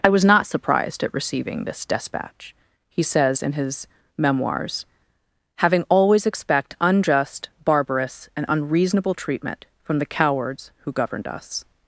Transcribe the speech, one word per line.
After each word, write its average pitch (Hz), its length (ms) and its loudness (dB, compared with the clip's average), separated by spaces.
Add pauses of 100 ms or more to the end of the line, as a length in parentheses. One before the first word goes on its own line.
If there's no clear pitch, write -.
I 196 60 6
was 196 160 4
not 202 220 6
surprised - 560 -2
at - 100 -4
receiving - 500 -6
this - 220 -10
despatch," - 680 -8 (340)
he - 140 -4
says 135 400 2
in 139 100 -2
his 139 340 -6 (300)
Memoirs," 135 680 -2 (720)
having 175 320 2
always 196 360 4
expect - 540 -2
unjust, 170 720 2 (160)
barbarous 135 720 0
and 147 120 -4
unreasonable 180 640 0
treatment - 520 -6 (180)
from 151 160 -2
the 143 60 -2
cowards 139 680 -2 (120)
who 139 100 -8
governed 110 340 -2
us. - 380 -10 (240)